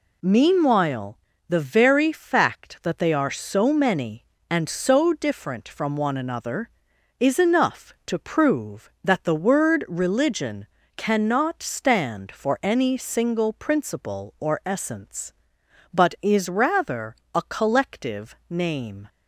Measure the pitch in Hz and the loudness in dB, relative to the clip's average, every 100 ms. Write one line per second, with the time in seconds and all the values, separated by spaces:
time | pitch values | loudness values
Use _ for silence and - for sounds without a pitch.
0 | _ _ 180 214 311 370 294 214 165 123 | _ _ 2 4 6 4 4 4 2 -2
1 | 101 - _ _ _ 170 135 220 247 277 | -8 -14 _ _ _ -2 2 4 6 4
2 | 311 - - 240 139 - - - 170 160 | 2 -4 0 2 2 0 -20 -8 -6 -2
3 | 170 147 139 - - 202 247 302 269 165 | 0 0 -2 -6 -4 0 2 2 0 0
4 | 117 107 _ _ _ 170 156 - - 262 | -4 -10 _ _ _ -4 -2 -4 2 4
5 | 339 311 302 - - 117 - - 147 147 | 2 0 -2 -4 -8 -10 -12 -6 -4 -2
6 | 147 135 127 120 120 147 233 _ _ _ | -4 -4 -6 -6 -6 -6 -8 _ _ _
7 | _ _ 262 262 349 339 196 - - _ | _ _ 0 4 2 4 2 -2 -20 _
8 | - 175 - - 302 143 107 101 _ _ | -8 -8 -2 2 2 2 -4 -14 _ _
9 | - 185 - 156 190 285 311 320 - 170 | 0 0 0 0 2 2 2 0 -4 -4
10 | 180 214 294 214 131 101 98 _ _ - | -2 0 -2 -2 -6 -8 -14 _ _ -10
11 | - 220 214 247 311 - - - 269 226 | -2 0 0 0 -2 -6 -10 -2 0 2
12 | 131 104 95 - 139 135 190 240 262 262 | 0 -8 -14 -8 -4 -2 0 0 0 -2
13 | - - 233 226 220 - - 302 - 151 | -4 -2 -2 0 -2 -4 -2 -2 -2 -10
14 | - 98 101 _ 151 151 180 190 - 107 | -8 -8 -10 _ -4 -4 -4 -6 -6 -10
15 | 98 - - _ _ _ _ _ _ 180 | -12 -14 -14 _ _ _ _ _ _ 2
16 | 175 - 202 208 180 180 277 269 - 120 | 2 2 0 2 0 0 0 0 -2 -6
17 | 110 - _ 170 - - 214 247 269 - | -8 -14 _ -4 -4 -2 2 2 0 -8
18 | 135 104 107 - _ 175 175 147 113 98 | -8 -8 -12 -20 _ -4 -4 -4 -8 -12
19 | 104 _ | -18 _